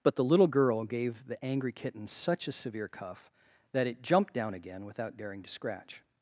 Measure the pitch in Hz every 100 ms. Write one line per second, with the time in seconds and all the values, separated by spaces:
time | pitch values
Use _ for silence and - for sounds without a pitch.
0 | 151 - 127 175 180 135 131 110 113 120
1 | 123 113 123 120 131 135 131 - 135 110
2 | 104 - - 170 - - 127 107 104 -
3 | 95 92 - _ _ _ _ 131 127 120
4 | 123 180 202 127 110 95 90 92 101 104
5 | 110 101 104 98 87 - 120 92 - -
6 | _ _